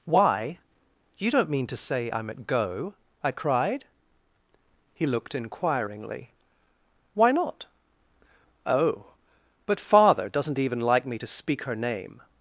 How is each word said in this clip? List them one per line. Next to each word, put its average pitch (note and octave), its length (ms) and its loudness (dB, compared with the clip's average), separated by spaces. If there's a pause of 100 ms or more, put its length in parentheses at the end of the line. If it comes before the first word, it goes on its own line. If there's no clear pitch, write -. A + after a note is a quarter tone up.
"Why, D#3 540 2 (580)
you G#3+ 140 -2
don't A#3+ 180 2
mean C3+ 180 -2
to B2+ 100 -8
say B2 340 -4
I'm A2+ 180 -6
at G#2+ 180 -12
go!" A#2 480 -2 (300)
I C#3 80 0
cried. D3+ 540 -2 (1080)
He D#3+ 120 -2
looked A#2+ 280 -4
inquiringly. A2+ 960 -6 (840)
"Why A#3 180 6
not?" D#4+ 340 -2 (1000)
"Oh, C3+ 400 0 (600)
but G3+ 140 0
father F3+ 500 6
doesn't C#3+ 280 -2
even B2 220 0
like B2 260 2
me A#2+ 120 -6
to A2+ 100 -8
speak - 360 -4
her B2+ 120 -6
name." A2 460 -6 (200)